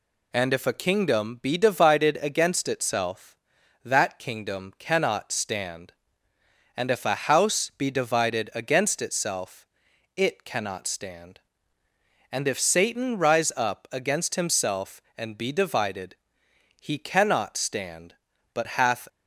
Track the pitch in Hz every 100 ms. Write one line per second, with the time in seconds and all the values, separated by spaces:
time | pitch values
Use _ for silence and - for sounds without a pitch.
0 | _ _ _ 123 127 131 - - 180 202
1 | 175 110 107 120 131 175 220 180 165 151
2 | 151 147 147 143 170 180 - - - 107
3 | 90 98 - _ _ _ _ _ 120 135
4 | 175 _ - 110 104 98 95 _ - 165
5 | 143 101 - - - 107 92 85 87 _
6 | _ _ _ _ _ _ _ - 127 123
7 | 110 101 - 156 214 - - _ 139 131
8 | 120 120 117 113 107 117 117 156 208 -
9 | 117 - 107 95 92 - _ _ _ _
10 | _ - 190 - - 123 104 92 - -
11 | 98 87 87 98 _ _ _ _ _ _
12 | _ _ _ 131 139 123 - 175 220 233
13 | 254 220 151 160 156 - 110 95 - 131
14 | 127 147 - - 170 - 113 98 95 -
15 | _ - 113 107 117 151 190 123 104 95
16 | 92 - _ _ _ _ _ _ - 147
17 | - 185 214 147 101 - - 107 92 82
18 | 85 _ _ _ _ 110 117 - 123 120
19 | - _